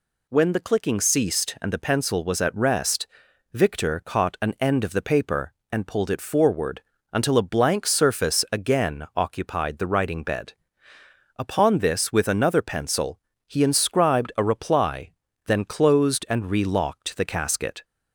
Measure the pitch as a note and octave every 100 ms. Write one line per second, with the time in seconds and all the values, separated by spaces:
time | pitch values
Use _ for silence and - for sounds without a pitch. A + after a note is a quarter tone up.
0 | _ _ _ C3+ E3+ F3+ - A3 - G#2+
1 | - D3 G2 - - - G2+ G2 - C#3
2 | - F#2 E2 F2+ E2+ G2+ C3 G#2 - -
3 | - _ _ _ _ A2+ G3+ - E2 D#2+
4 | - A2 F#2 - G#2+ - C3+ C3+ G#2 G2
5 | - D3 - D2 C2+ _ _ A2 G2 G#2+
6 | F#2+ F2+ - D3 D#3 D#2+ C#2+ - _ _
7 | _ G#2+ B2+ B2+ F#2 A2+ B2+ D#3 - -
8 | C#3+ - E2 - - G#2+ G2 C3+ F#2 D2
9 | D2+ - F2+ - F2 F2+ D2+ D2+ F2+ G2
10 | F#2 E2 D#2 C2 G#1+ _ _ _ - -
11 | - _ _ - - - G#3+ F#3 F#2+ E2+
12 | - A2 G#2 G2 D3 E3 - E2+ D2 -
13 | C#2+ - _ _ _ C#3+ C#3 C#3+ - F#3
14 | E3 B2+ A#2+ - G#2 A2+ - D#3 F2+ C2+
15 | - _ _ _ - G#2 G2+ - D3+ C#3+
16 | C#3+ C3 - A#2 F#2+ G#2 G2 F#2+ D2+ -
17 | - - F#2+ F2+ D2 - A1+ - _ _
18 | _